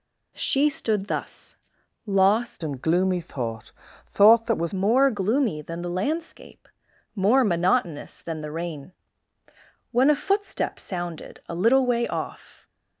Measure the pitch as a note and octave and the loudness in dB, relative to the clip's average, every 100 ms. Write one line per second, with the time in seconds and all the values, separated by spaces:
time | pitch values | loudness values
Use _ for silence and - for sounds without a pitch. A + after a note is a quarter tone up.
0 | _ _ _ - - C4 D4 - - G#3 | _ _ _ -6 -2 2 0 0 -2 -2
1 | G3 D3+ - - - - _ _ _ _ | 0 -4 -4 -12 -12 -16 _ _ _ _
2 | - G3 F#3+ A3 A#3+ - D#3 C3+ D3+ F3 | -2 2 4 2 -2 -6 -4 -2 0 2
3 | F#3+ F3+ - - A#2 A2 - _ - - | 2 -2 -4 -4 -4 -4 -14 _ -20 -20
4 | _ - G3+ A3+ - D3+ E3 F#3+ G3 B3 | _ 6 6 6 4 -2 0 0 2 4
5 | C4+ G#3 F#3 C4+ B3 D3+ - E3+ F3 F3 | 2 2 0 2 0 -2 -6 -6 -4 -2
6 | A#3+ E4 - - - - - _ _ _ | 0 -2 -6 -12 -16 -18 -20 _ _ _
7 | _ - F#3+ C4 A3+ F3 F3 A#3+ F#3+ D3 | _ -2 2 4 2 2 2 2 -2 -10
8 | - - - D#3+ D3+ D#3 F3 D3+ C#3 _ | -8 -10 -6 -6 -4 -4 -6 -6 -12 _
9 | _ _ _ _ _ _ - _ _ A#3 | _ _ _ _ _ _ -20 _ _ 2
10 | C#4 C#4+ - G4+ - - D#3+ - - F3+ | 4 2 2 0 0 -2 -4 -4 -6 -4
11 | F3 D#3+ - - - E3+ G#3+ C4+ B3+ A#3 | -4 -6 -12 -14 -8 0 2 4 2 0
12 | A#3+ E3 C3 - - - _ _ _ _ | 0 -2 -4 -10 -20 -20 _ _ _ _